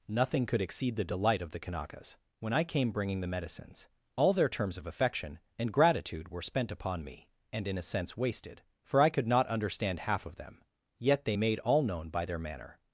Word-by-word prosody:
Nothing 125 +4 +1
could 115 -2 0
exceed 120 +6 +2
the 105 - 0
delight 100 +3 +2
of 85 -3 -8
the - - -7
Kanakas, - - -7 0.2
when 110 +1 -4
I 160 - +4
came 140 -8 0
bringing 100 -2 -2
the 90 - -4
medicines. 90 -2 -4 0.3
All - - +6
their - - +4
terms 95 -3 -2
of 90 - -11
affection 75 +1 -2 0.2
and 115 -1 -2
gratitude 105 - +4
were 90 0 -8
spent 125 +6 -1
upon 90 -4 -5
me, 65 -3 -15 0.2
and 110 -2 -4
in 95 -1 -2
a 90 - -4
sense 90 +3 0
wasted, 125 -2 -2 0.2
(for 135 - +4
I 155 - +9
could 140 -7 -1
not 125 +2 +5
understand 105 -4 -1
half - - -1
of - - -12
them,) - - -16 0.3
yet 140 +3 +3
they 105 -2 +1
made 110 +1 +2
all 150 +1 +4
known 85 - -3
by 85 +1 -2
their 85 -2 -5
manner. 75 -1 -10
105 Hz, 215 wpm, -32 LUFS, 90-125 Hz, 0.3 s, I